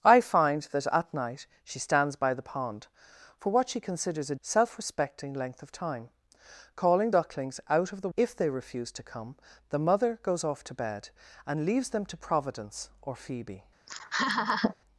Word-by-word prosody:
I 235 +3 +12
find 150 -11 +4
that 140 -1 -2
at 165 -1 +2
night 130 -1 -5 0.2
she - - -9
stands 145 +1 +3
by 135 -2 +2
the 130 - -8
pond 125 -4 -7 0.5
for 200 - -2
what 250 +3 +4
she 255 -2 -2
considers 175 - -3
a - - -1
self 230 +7 +3
respecting 145 -9 -4
length 130 0 -6
of 145 - -16
time, 135 -10 -6 0.7
calling 185 +6 +4
ducklings 140 -7 +1
out 170 +6 +3
of 195 - -9
the 195 - -3
if 240 +1 +2
they 155 - +1
refuse 125 -2 -6
to - - -11
come, 120 +2 -12 0.3
the 145 - 0
mother 205 +8 +3
goes 180 -5 0
off 145 -2 -3
to 125 - -11
bed 110 -4 -6 0.4
and 150 +1 -1
leaves 245 +6 +1
them 220 -5 -2
to 175 - -11
Providence, 130 -11 -3
or 135 -2 -7
Phoebe. 115 -7 -10
150 Hz, 170 wpm, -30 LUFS, 130-190 Hz, 0.7 s, I